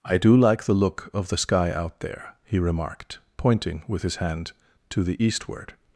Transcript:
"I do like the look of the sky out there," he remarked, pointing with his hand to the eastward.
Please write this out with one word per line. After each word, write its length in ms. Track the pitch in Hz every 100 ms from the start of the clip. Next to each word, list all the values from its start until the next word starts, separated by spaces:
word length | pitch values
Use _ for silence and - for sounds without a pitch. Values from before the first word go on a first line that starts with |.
"I 140 | - 90
do 180 | 110
like 280 | 127 120 113
the 100 | -
look 360 | 98 98 - -
of 160 | 104 92
the 80 | -
sky 340 | - 92 87
out 280 | 82 82 _
there," 360 | - - - _
he 140 | _ 98
remarked, 640 | 87 82 80 - - - _ -
pointing 460 | 127 110 - 80 -
with 140 | 92
his 140 | 92 -
hand 360 | 87 80 85 _ _ _ _
to 120 | -
the 200 | 90 -
eastward. 520 | 113 - - - - - _